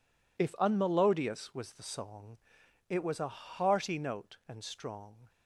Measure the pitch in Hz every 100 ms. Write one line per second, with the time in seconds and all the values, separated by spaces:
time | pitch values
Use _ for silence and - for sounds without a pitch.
0 | _ _ _ - 175 - 202 208 190 170
1 | 196 170 123 110 - 135 113 - - -
2 | 104 104 104 117 _ _ _ _ _ 180
3 | 170 156 143 - - - 185 196 - 160
4 | 147 104 - - - 113 - - 131 104
5 | 104 110 120 _